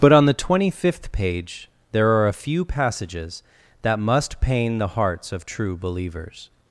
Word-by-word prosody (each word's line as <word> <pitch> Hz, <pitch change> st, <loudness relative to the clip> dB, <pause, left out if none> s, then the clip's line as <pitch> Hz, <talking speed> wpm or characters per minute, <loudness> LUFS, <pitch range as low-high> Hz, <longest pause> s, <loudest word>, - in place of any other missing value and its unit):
But 145 Hz, 0 st, +10 dB
on 150 Hz, -1 st, +10 dB
the 140 Hz, -, +6 dB
twenty 185 Hz, +9 st, +2 dB
fifth 175 Hz, 0 st, -2 dB
page, 90 Hz, -3 st, -5 dB, 0.2 s
there 110 Hz, 0 st, +4 dB
are 110 Hz, -1 st, +5 dB
a 100 Hz, -, +1 dB
few 165 Hz, +5 st, -3 dB
passages 95 Hz, -, -4 dB, 0.4 s
that 110 Hz, -1 st, +1 dB
must 130 Hz, +7 st, 0 dB
pain 115 Hz, -3 st, 0 dB
the 105 Hz, -, 0 dB
hearts 95 Hz, -3 st, -2 dB
of 95 Hz, -3 st, -8 dB
true 95 Hz, -5 st, -5 dB
believers. 90 Hz, -2 st, -8 dB
110 Hz, 170 wpm, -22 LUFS, 90-140 Hz, 0.4 s, But